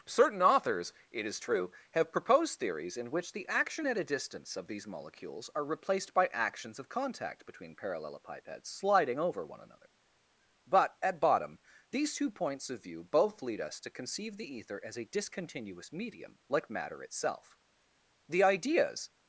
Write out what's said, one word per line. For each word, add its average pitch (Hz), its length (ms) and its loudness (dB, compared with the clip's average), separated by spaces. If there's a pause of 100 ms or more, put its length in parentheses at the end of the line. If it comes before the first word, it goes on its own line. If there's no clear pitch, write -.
Certain - 360 6
authors, 156 520 4 (180)
it 107 140 -4
is 104 140 -4
true, 92 320 2 (200)
have 160 200 2
proposed 285 480 4
theories 87 380 -4
in 120 140 -6
which 175 220 -2
the 208 140 -8
action 285 400 -2
at 247 120 0
a 170 60 -2
distance - 520 -6
of 92 120 -8
these 107 200 -8
molecules 80 680 -10
are 151 100 -2
replaced 175 500 -2
by 185 140 6
actions 110 520 -4
of 131 80 -12
contact 240 580 -6
between 80 300 -16
parallelepipeds 78 880 -8
sliding 165 540 4
over 156 260 -2
one - 140 -16
another; - 300 -20 (760)
but, 165 360 4
at 185 180 -2
bottom, 87 400 4 (320)
these 294 240 -2
two 285 160 0
points 139 380 -4
of 123 140 -8
view 82 200 -10
both - 380 4
lead 113 180 -4
us 76 180 -6
to - 120 -12
conceive 196 480 -8
the 139 180 -10
ether 101 300 -8
as 95 120 -8
a 117 60 -6
discontinuous 120 880 -8
medium, 160 460 -10 (100)
like 143 220 2
matter 78 320 -6
itself. - 560 -6 (680)
The 170 160 2
ideas 196 680 4 (180)